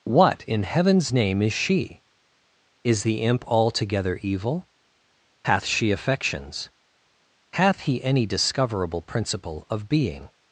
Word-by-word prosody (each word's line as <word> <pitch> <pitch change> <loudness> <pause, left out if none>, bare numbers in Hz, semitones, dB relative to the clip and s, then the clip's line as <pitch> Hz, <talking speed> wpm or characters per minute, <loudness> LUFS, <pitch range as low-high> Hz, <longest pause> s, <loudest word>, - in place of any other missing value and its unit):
What, - - +5
in 110 -2 -1
heaven's 175 - +3
name, 100 -6 +2
is 110 0 +2
she? 190 - 0 0.8
Is 115 -4 +2
the 110 0 -1
imp 120 +2 +1
altogether 110 -5 +1
evil? 105 - -3 0.8
Hath - - +2
she 110 -3 +2
affections? 95 - -3 0.8
Hath 190 +2 +3
he 130 -4 -2
any 130 -3 +2
discoverable 95 -4 0
principle 95 -5 -5
of 105 -2 -5
being?" 115 - -1
110 Hz, 120 wpm, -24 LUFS, 100-130 Hz, 0.8 s, What